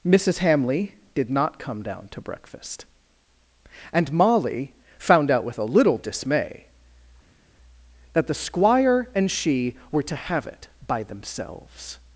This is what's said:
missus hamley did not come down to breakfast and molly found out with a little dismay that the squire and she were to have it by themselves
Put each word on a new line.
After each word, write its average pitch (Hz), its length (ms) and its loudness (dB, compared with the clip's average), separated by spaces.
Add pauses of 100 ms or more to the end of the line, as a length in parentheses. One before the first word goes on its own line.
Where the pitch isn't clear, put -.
missus 180 360 4
hamley 156 540 2 (200)
did 131 160 -2
not 139 300 -2
come 107 240 -8
down 98 260 -10
to - 120 -12
breakfast - 640 -14 (1080)
and 156 180 2
molly 160 640 2 (240)
found 156 320 4
out 127 140 4
with 113 160 -6
a 113 140 -2
little 180 260 6
dismay - 720 -4 (1500)
that 165 140 0
the 151 80 -2
squire 247 800 2
and 190 160 2
she 123 440 -2 (160)
were 151 120 0
to 151 120 -6
have 160 300 -4
it - 220 -16 (200)
by 117 160 -2
themselves - 960 -14 (160)